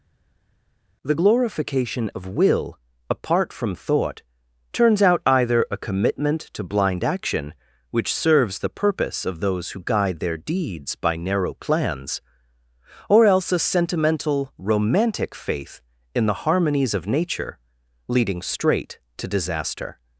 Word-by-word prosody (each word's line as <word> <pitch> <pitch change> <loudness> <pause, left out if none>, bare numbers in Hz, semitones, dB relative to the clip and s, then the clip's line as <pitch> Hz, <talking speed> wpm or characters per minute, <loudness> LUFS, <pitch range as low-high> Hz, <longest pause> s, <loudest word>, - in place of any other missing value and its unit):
The 150 +4 0
glorification 155 - +1
of 95 - -8
"will" 95 - +1 0.3
apart - - 0
from - - -4
thought - - -1 0.5
turns 225 -3 +5
out 180 -2 +6
either 125 -3 +4
a - - -3
commitment 145 +10 -1
to 105 - -5
blind 95 -2 0
action 75 +1 -2 0.4
which - - 0
serves 140 -12 +3
the - - -4
purpose 205 -1 -1
of 90 -3 -4
those 90 -2 -2
who 95 +5 -6
guide 100 -6 +1
their 85 -2 -2
deeds 95 - -4
by 85 0 0
narrow 95 +3 -1
plans, 65 0 -2 0.9
or 220 +1 +9
else 185 -2 +3
a 180 - +2
sentimental, 155 -6 +1
romantic 110 - +1
faith 70 -1 -6 0.3
in 110 - +2
the 105 +6 -2
harmonies 150 - +2
of 90 -4 -2
nature 150 - -2 0.5
leading 115 -8 +1
straight - - -1 0.2
to - - -6
disaster. 90 -9 -3
120 Hz, 130 wpm, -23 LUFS, -, 0.9 s, or